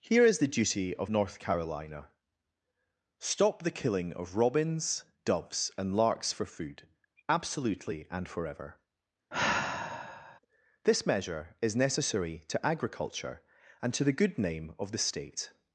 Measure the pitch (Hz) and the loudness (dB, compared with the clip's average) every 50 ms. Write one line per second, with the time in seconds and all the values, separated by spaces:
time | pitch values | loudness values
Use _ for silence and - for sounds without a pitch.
0 | - - 220 240 240 233 196 - 147 - - 117 107 - - 104 92 92 - - | 0 4 6 8 8 8 8 6 2 2 4 2 2 2 2 0 -2 -2 -2 -2
1 | 98 98 107 107 101 90 - - - - 90 87 82 80 78 73 78 76 76 73 | -2 2 4 2 2 2 -2 -10 -2 0 0 0 0 -2 -4 -6 -6 -10 -12 -14
2 | 71 - _ _ _ _ _ _ _ _ _ _ _ _ _ _ _ _ _ _ | -14 -16 _ _ _ _ _ _ _ _ _ _ _ _ _ _ _ _ _ _
3 | _ _ _ _ - - - - 196 214 - - 160 170 - - - 127 101 92 | _ _ _ _ -6 -6 2 4 4 4 4 0 -4 -4 -4 0 0 2 2 2
4 | 87 87 - - 87 85 87 107 117 123 127 151 156 160 160 160 156 - - - | 0 -2 -6 -8 -8 -4 2 4 4 4 4 2 2 2 -2 -2 -2 -4 -4 -4
5 | - _ _ _ _ - 95 85 90 - - - - - - - 95 95 95 104 | -6 _ _ _ _ 0 0 0 0 -6 -6 -4 -4 -4 -4 -4 -2 0 2 4
6 | 113 113 - - - - - - 104 - - - 82 73 71 - - _ _ _ | 4 4 4 2 -2 -6 -4 -4 -8 -8 -6 -10 -10 -10 -10 -14 -20 _ _ _
7 | _ _ _ _ _ - 156 170 - - - 156 131 113 92 - - - 80 78 | _ _ _ _ _ 0 0 0 0 -4 -6 -2 0 0 -2 -2 -4 -8 -8 -8
8 | 76 _ 85 92 90 - - 90 85 78 - - 71 71 - _ _ _ _ _ | -8 _ -6 -6 -6 -6 -6 -6 -6 -6 -8 -10 -12 -14 -14 _ _ _ _ _
9 | _ _ _ _ _ _ - - - - - - - - - - - - - - | _ _ _ _ _ _ -4 0 0 2 2 0 -2 -4 -6 -6 -8 -10 -10 -12
10 | - - - - - - - - _ _ _ _ _ _ _ _ _ 214 226 - | -12 -14 -16 -18 -20 -20 -20 -20 _ _ _ _ _ _ _ _ _ 2 2 2
11 | - 185 123 101 92 92 82 78 78 80 - _ - 113 101 120 131 135 - - | 2 0 0 0 0 -4 -6 -6 -8 -10 -4 _ 0 0 2 2 2 2 2 0
12 | - - - 101 87 82 80 82 - - - - - 135 165 156 123 110 - - | 0 0 0 0 0 -2 -4 -8 -8 -4 -4 0 0 0 0 0 -2 -6 -2 -4
13 | 76 - - - - 65 - - _ _ _ _ _ - - _ - 120 120 - | -6 -6 -4 -8 -8 -8 -10 -12 _ _ _ _ _ -20 -12 _ -4 -2 0 2
14 | 143 143 135 - 202 196 175 - 104 87 80 80 80 82 - - 101 98 110 110 | 2 2 4 4 2 2 2 0 0 0 -2 -4 -6 -10 -8 -8 -6 -6 -2 -2
15 | - - - 78 71 71 _ - - - _ _ _ _ | -2 -2 -2 -4 -10 -8 _ -10 -10 -10 _ _ _ _